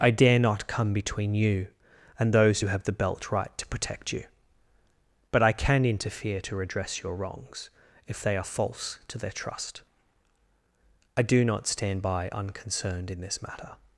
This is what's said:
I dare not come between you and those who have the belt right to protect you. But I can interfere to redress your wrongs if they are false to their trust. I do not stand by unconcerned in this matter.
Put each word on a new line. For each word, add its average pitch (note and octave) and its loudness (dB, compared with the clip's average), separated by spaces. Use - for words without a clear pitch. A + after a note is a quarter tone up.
I B2 8
dare B2 8
not A2 2
come G#2+ 0
between G#2 -2
you G#2 2
and A2+ 2
those A2 6
who G2+ 0
have F#2+ -4
the G2+ 0
belt - -2
right G2 -2
to - -10
protect - -6
you. - -6
But A#2 6
I A2 8
can C3+ 2
interfere G#2+ -2
to - -8
redress F#2+ -6
your F#2 -6
wrongs - -10
if - -8
they G#2 0
are F#2 -2
false - -6
to A#2 -10
their G2+ -6
trust. - -10
I B2+ 4
do B2 4
not G#2+ 0
stand G2 -4
by F#2 -2
unconcerned G2 -6
in F2+ -8
this - -8
matter. - -14